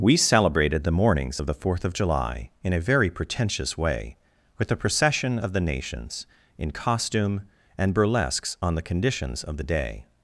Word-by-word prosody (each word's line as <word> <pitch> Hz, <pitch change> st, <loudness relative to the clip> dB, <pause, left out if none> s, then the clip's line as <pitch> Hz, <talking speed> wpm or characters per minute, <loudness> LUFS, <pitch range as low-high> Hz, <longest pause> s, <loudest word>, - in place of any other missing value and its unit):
We -, -, +7 dB
celebrated 75 Hz, -1 st, +5 dB
the -, -, 0 dB
mornings 75 Hz, -, +2 dB
of 75 Hz, -, -5 dB
the 75 Hz, -, -2 dB
Fourth 90 Hz, +2 st, -2 dB
of 95 Hz, -2 st, -3 dB
July 65 Hz, -11 st, -2 dB
in 90 Hz, -1 st, 0 dB
a -, -, +1 dB
very 130 Hz, +4 st, +4 dB
pretentious 100 Hz, +7 st, -3 dB
way -, -, -3 dB, 0.4 s
with -, -, -2 dB
a -, -, +2 dB
procession 130 Hz, -5 st, +2 dB
of 100 Hz, -, -4 dB
the 100 Hz, -, +1 dB
nations 65 Hz, -7 st, -5 dB, 0.3 s
in 75 Hz, -, -5 dB
costume 110 Hz, -1 st, -1 dB, 0.3 s
and 95 Hz, 0 st, +1 dB
burlesques 110 Hz, -, +1 dB
on 85 Hz, -2 st, 0 dB
the 80 Hz, -, -2 dB
conditions 90 Hz, -, -2 dB
of 75 Hz, -, -8 dB
the 80 Hz, -, -7 dB
day. 80 Hz, -7 st, -4 dB
90 Hz, 175 wpm, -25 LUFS, 75-105 Hz, 0.4 s, We